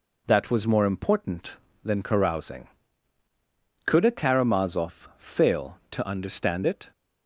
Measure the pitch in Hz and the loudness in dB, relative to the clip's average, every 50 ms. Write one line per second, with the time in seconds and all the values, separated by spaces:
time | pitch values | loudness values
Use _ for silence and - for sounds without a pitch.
0 | _ _ _ _ _ - 110 104 - - 123 113 101 113 110 107 104 101 98 - | _ _ _ _ _ 2 2 2 2 0 -2 0 2 2 4 4 4 2 0 0
1 | - - 208 202 _ - 90 85 - - - _ _ _ _ _ _ 110 104 101 | 0 0 0 0 _ -6 -8 -8 -10 -16 -18 _ _ _ _ _ _ -4 -4 -4
2 | 95 - 113 104 98 87 82 80 - - - 64 64 - _ _ _ _ _ _ | 0 0 2 2 2 2 0 -4 -8 -10 -12 -12 -16 -18 _ _ _ _ _ _
3 | _ _ _ _ _ _ _ _ _ _ _ _ _ _ _ _ _ - - 165 | _ _ _ _ _ _ _ _ _ _ _ _ _ _ _ _ _ 2 2 4
4 | 185 233 233 - 160 135 131 131 123 120 104 95 95 92 85 90 82 85 - - | 4 2 0 0 -2 0 2 2 2 2 2 2 0 0 0 -2 -4 -4 -8 -18
5 | - - _ _ - - - - 165 123 90 76 67 67 - _ _ _ - - | -20 -20 _ _ -16 -8 0 2 2 2 2 0 -4 -10 -16 _ _ _ -8 -8
6 | - - 98 95 92 95 - - - 101 85 90 98 160 190 _ - - _ _ | -6 -6 -6 -6 -6 -4 -4 -2 0 0 0 0 -2 -2 -4 _ -14 -20 _ _
7 | _ _ _ _ _ | _ _ _ _ _